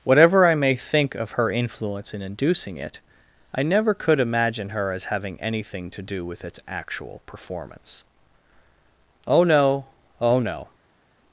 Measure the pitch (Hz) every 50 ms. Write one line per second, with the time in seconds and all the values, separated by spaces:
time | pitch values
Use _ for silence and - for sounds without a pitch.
0 | _ 131 131 143 160 170 190 190 185 170 160 151 143 135 131 123 - - - 151
1 | 143 131 - 101 113 - - - 117 107 95 117 120 117 - - 113 104 101 101
2 | 98 - - 101 98 95 98 - 135 156 - - - 101 90 69 71 - - -
3 | _ _ _ _ _ _ _ _ _ _ - - 143 156 180 214 220 226 208 _
4 | - - 156 139 123 117 117 117 117 117 113 113 101 98 101 107 98 98 92 92
5 | - - 107 101 98 98 90 - - 113 113 110 104 - - 92 90 85 - -
6 | 95 101 101 92 87 87 87 - - 85 - - _ - 92 87 - - - -
7 | 76 58 - - _ - - - - - 92 87 76 53 - - _ - - -
8 | _ _ _ _ _ _ _ _ _ _ _ _ _ _ _ _ _ _ _ _
9 | _ _ _ _ _ 123 131 160 180 175 160 147 143 135 135 139 135 - _ _
10 | _ _ _ _ 117 120 123 127 117 98 85 71 71 - _ _ _ _ _ _
11 | _ _ _ _ _ _